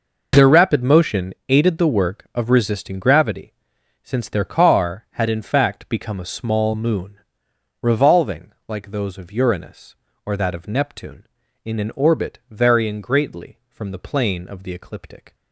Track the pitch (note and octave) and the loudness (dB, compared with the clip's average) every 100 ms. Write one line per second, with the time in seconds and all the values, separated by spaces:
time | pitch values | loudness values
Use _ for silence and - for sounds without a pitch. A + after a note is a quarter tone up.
0 | _ _ _ C#3 C3+ D#3 F#3 C#3 B2 D#3+ | _ _ _ 6 8 6 6 2 4 4
1 | D#3+ G2 F2+ - - C3+ E3+ E3 E3 A2 | 4 -4 -6 -12 0 2 2 2 0 2
2 | F2+ F#2+ _ B2 A#2 B2 G#2+ G2+ - F#2+ | 0 -4 _ -6 2 2 2 -6 -6 -2
3 | B2 D3 B2+ F2 - _ _ _ _ _ | 2 2 2 -6 -12 _ _ _ _ _
4 | - B2+ - G#2 G2 - F3 A2+ F2 F#2+ | -6 -6 -2 -4 -2 2 4 4 0 -6
5 | _ - A2+ A2 - C#3+ A2 - - A2 | _ -4 -2 -2 -2 0 0 -4 -8 -6
6 | - G2 F2+ - A2+ A2 A2 A2 A2+ G#2 | -6 -8 -8 -8 -2 0 0 -2 -2 -4
7 | F#2+ G2+ _ _ _ _ _ _ A#2+ A2 | -6 -18 _ _ _ _ _ _ -2 4
8 | C#3+ F3 B2 D#2+ - _ - G#2+ G2 G#2 | 4 4 0 -6 -12 _ -10 -10 -6 -6
9 | G2+ F#2+ F2+ G#2 C3 F2+ E2+ - - _ | -6 -8 -8 0 0 0 -6 -20 -20 _
10 | _ _ - G2+ F#2 F2 - A#2+ D3 - | _ _ -6 -2 -2 -4 -4 -4 -4 -8
11 | D#2+ C#2+ _ _ _ _ A2+ A2 G#2 - | -16 -16 _ _ _ _ -8 -4 -4 0
12 | D3 C#3 - _ _ G#2+ B2 A#2 A2 G#2 | 0 2 -2 _ _ 0 2 4 0 -6
13 | G2+ C#3 D3 E2+ - - _ _ G2+ F#2 | -2 -2 -2 -10 -14 -20 _ _ -8 -8
14 | - C#3 A2+ F2+ F2+ G2 F#2 F2 - G#2+ | -4 -2 -2 -4 -8 -12 -10 -12 -10 -14
15 | - - _ _ _ | -14 -20 _ _ _